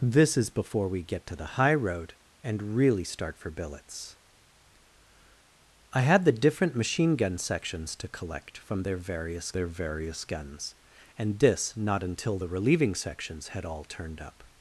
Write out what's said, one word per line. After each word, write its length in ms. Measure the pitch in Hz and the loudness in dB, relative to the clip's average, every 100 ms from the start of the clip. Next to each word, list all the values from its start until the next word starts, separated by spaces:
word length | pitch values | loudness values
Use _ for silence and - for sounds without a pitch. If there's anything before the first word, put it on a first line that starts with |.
This 320 | 123 131 151 | 6 6 6
is 140 | 139 110 | 6 2
before 380 | - - 110 98 | -2 -2 0 0
we 160 | 92 | -2
get 240 | 85 90 - | -4 -8 -8
to 80 | |
the 100 | 76 | -10
high 300 | 78 - 135 | -8 2 4
road, 400 | 151 104 85 82 - _ _ | 4 2 -2 -8 -16 _ _
and 320 | 120 107 104 | -6 -4 -2
really 280 | 110 135 123 | 4 4 4
start 340 | 107 - 80 - | -2 -6 -6 -6
for 140 | - | -10
billets. 640 | 78 80 71 - - - - _ _ _ _ _ _ _ _ _ - - - _ _ _ _ _ | -8 -10 -10 -14 -14 -14 -18 _ _ _ _ _ _ _ _ _ -20 -20 -20 _ _ _ _ _
I 80 | 131 | 2
had 240 | 127 185 | 6 8
the 60 | 170 | 6
different 440 | 113 147 - 180 | 6 4 4 0
machine 400 | 127 110 - 165 | 2 0 2 4
gun 220 | 143 98 90 | 4 2 0
sections 580 | - 87 - 87 78 - | -4 -4 -4 -8 -8 -8
to 100 | - | -10
collect 500 | - 87 76 - - | -8 -8 -8 -12 -20
from 240 | - 98 | -6 -4
their 160 | 95 92 | -2 -4
various 540 | 90 82 82 85 - | -4 -6 -4 -6 -4
their 160 | 92 85 | -2 -4
various 580 | 85 82 80 80 80 | -4 -4 -4 -6 -8
guns, 500 | - 82 71 73 - - _ - - - | -8 -8 -8 -12 -14 -14 _ -20 -20 -4
and 220 | 107 104 | -2 4
this 400 | 131 95 - 110 | 4 4 -4 -4
not 240 | 107 98 | -2 0
until 380 | 92 90 117 98 | -2 -4 -4 -4
the 100 | 90 | -4
relieving 460 | 92 113 165 127 | 0 2 4 2
sections 560 | 85 - - - 80 - | 0 -6 -10 -10 -10 -10
had 160 | 98 87 | -10 -8
all 180 | 78 | -10
turned 380 | 76 - 82 78 | -10 -10 -10 -10
up. 220 | 73 - - - | -14 -18 -20 -20